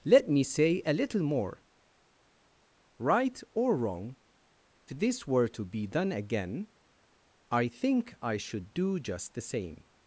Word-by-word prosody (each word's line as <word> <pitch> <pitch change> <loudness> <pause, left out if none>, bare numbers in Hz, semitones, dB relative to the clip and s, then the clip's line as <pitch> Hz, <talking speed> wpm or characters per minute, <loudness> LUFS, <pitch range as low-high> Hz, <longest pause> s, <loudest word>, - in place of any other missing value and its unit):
Let 260 +3 +8
me 140 -2 +5
say 160 +6 +3
a 150 - +3
little 220 - +1
more! 150 -2 -1 1.4
Right 255 +1 +2
or 235 0 +3
wrong, 110 - -4 0.7
this 235 - -1
were 125 -3 +4
to 115 -2 -7
be 105 +3 -5
done 175 - 0
again, 105 - -4 0.8
I 120 0 +3
think 245 - 0
I 115 -3 -1
should 105 -1 -8
do 185 +1 0
just 90 -9 -7
the - - -7
same. - - -6
145 Hz, 135 wpm, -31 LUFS, -, 1.4 s, Let